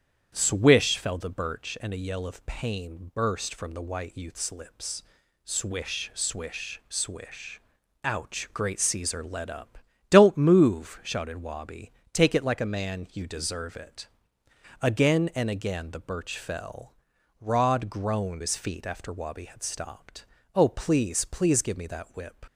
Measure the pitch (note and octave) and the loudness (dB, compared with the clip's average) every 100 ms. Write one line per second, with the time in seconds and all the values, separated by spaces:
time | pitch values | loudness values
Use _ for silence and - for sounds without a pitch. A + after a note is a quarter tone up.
0 | _ _ _ - - G2 C3 B2+ - - | _ _ _ -2 0 6 8 8 6 -2
1 | G2+ F2+ F2+ - E2 D#2+ - - A2 F#2 | -4 -4 -6 -6 -6 -6 -12 -10 -8 -6
2 | F#2 F#2 F2+ - - - A#2+ G2 E2+ E2 | -6 -6 -8 -10 -12 -6 -6 -6 -8 -12
3 | F2+ - A2+ F#2 - - E2+ E2 F2 F2+ | -10 -2 -2 -2 -8 -8 -10 -8 -6 -6
4 | F2 - E2+ - - E2+ - _ - - | -8 -10 -12 -8 -8 -8 -16 _ -10 -10
5 | _ _ _ _ - - G2+ F#2+ - - | _ _ _ _ -6 -6 -4 -6 -6 -8
6 | - - - F#2 D#2+ - - - _ - | -8 -4 -4 -4 -8 -10 -12 -14 _ -6
7 | - F2 - - - - _ _ _ _ | -6 -8 -14 -14 -16 -16 _ _ _ _
8 | C3+ G#2 - - - - G2+ - - F#2 | -4 -4 -6 -12 -10 -4 -4 0 -2 -2
9 | F2 E2+ E2+ F2 E2+ D2 - - _ _ | -6 -6 -8 -8 -8 -12 -14 -20 _ _
10 | _ F#3+ G#3 - D3 F#3 C#3 E2+ - - | _ 10 10 8 8 10 8 4 -8 -14
11 | - - D#2+ E2+ E2 D2+ D#2 E2 F#2 _ | -6 -6 -6 -8 -8 -10 -10 -14 -16 _
12 | _ - D#3+ D3 C3 A#2+ A2 G#2 F#2+ F#2 | _ 4 4 4 0 -2 -2 -2 -4 -6
13 | F2 G2+ F2 D#2+ D#2+ F2 E2+ E2+ - - | -8 -10 -10 -6 -6 -6 -8 -12 -16 -18
14 | - _ _ _ _ _ - - C3 A2+ | -20 _ _ _ _ _ -20 -2 0 4
15 | C#3 D#3+ E3 B2+ A2+ G2+ G#2 F2 E2 E2+ | 6 6 2 -2 -2 -2 -4 -4 -8 -10
16 | - F2+ - - - E2+ G1+ - - _ | -8 -8 -8 -10 -8 -8 -8 -14 -16 _
17 | _ _ _ _ G#2+ A#2+ B2+ B2+ G#2+ G2+ | _ _ _ _ 0 4 4 2 -2 -4
18 | G2+ G#2+ F#2+ E2+ E2 - - E2+ F#2 E2+ | -2 0 -2 -4 -6 -4 -4 -6 -8 -8
19 | - F2+ D#2 E2 F2+ - - - D#2+ - | -10 -8 -8 -10 -14 -10 -10 -8 -10 -10
20 | - - - _ _ F#3+ C#3+ - - D3+ | -18 -20 -20 _ _ 4 4 4 2 2
21 | G2+ E2 - - F3+ C3+ - F2+ E2 E2 | 2 -2 -4 0 2 4 0 -6 -8 -10
22 | - - F2 _ - | -10 -12 -14 _ -20